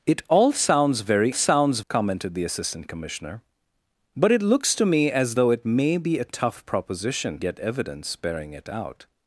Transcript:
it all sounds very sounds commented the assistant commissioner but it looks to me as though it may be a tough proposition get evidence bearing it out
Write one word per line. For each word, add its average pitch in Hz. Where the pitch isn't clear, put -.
it 156
all 220
sounds 143
very 104
sounds 143
commented 98
the 90
assistant 82
commissioner 80
but 190
it 233
looks 226
to 226
me 151
as 127
though 123
it 117
may 139
be 165
a 123
tough -
proposition 95
get 87
evidence 107
bearing 78
it 71
out 101